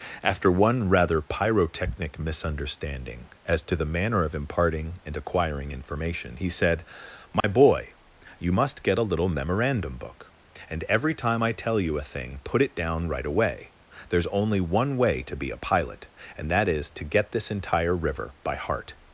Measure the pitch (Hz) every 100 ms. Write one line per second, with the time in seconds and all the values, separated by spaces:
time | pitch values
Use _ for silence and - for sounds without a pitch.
0 | - - 95 98 95 90 107 127 98 92
1 | 85 82 - - 104 110 82 - 90 -
2 | 76 - 78 76 82 71 65 - 76 67
3 | 62 58 64 - - 85 - 82 78 85
4 | 107 107 78 80 71 - 85 78 80 90
5 | - 82 - 90 82 71 71 69 - 73
6 | 82 87 60 60 92 - 87 82 - -
7 | - - - 110 104 101 139 76 - -
8 | - - - - 87 95 139 - - 98
9 | 110 82 92 76 73 95 127 127 73 62
10 | 53 - - _ _ - - 82 92 110
11 | 151 151 120 117 113 - 117 113 85 76
12 | 71 71 62 67 - 117 139 - 82 82
13 | 82 67 71 85 107 52 - - - -
14 | - 87 85 101 107 101 87 98 139 131
15 | 120 67 65 67 67 57 - 95 64 50
16 | - - - - 76 92 101 78 71 -
17 | 78 104 104 113 - 101 - 85 85 90
18 | 78 69 55 - 76 67 - 67 - -
19 | -